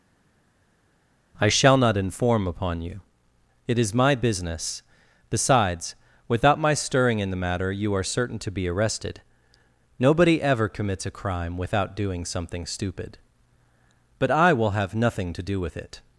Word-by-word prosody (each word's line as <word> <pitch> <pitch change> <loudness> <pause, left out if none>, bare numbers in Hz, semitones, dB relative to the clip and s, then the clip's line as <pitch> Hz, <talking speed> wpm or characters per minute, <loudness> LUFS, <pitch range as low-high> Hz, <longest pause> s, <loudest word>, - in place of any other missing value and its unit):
I 105 - +4
shall 135 +5 +7
not 115 -5 +3
inform 100 +2 0
upon 85 -1 -5
you. 85 +4 -11 0.7
It 120 - 0
is 115 -5 +1
my 130 +4 +4
business. 95 - -3 0.5
Besides, 85 -1 +2 0.3
without 140 +5 +4
my 155 -1 +2
stirring 125 -6 +1
in 100 -1 -3
the 95 - -5
matter, 90 +1 -3
you 100 +1 -3
are 95 -1 -1
certain 120 +2 -3
to 110 - -7
be 95 -2 -5
arrested. 105 +5 -3 0.8
Nobody 160 +5 +5
ever 135 -6 +1
commits 95 -3 -6
a - - -5
crime 90 -3 -6
without 95 +2 -3
doing 95 -5 -5
something 85 -1 -7
stupid. 95 -1 -8 1.0
But 130 - 0
I 175 +6 +6
will 115 -8 +1
have 100 -2 -3
nothing 110 -6 -1
to 95 - -9
do 100 +2 -4
with 85 -3 -7
it." - - -13
100 Hz, 150 wpm, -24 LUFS, 90-120 Hz, 1.0 s, shall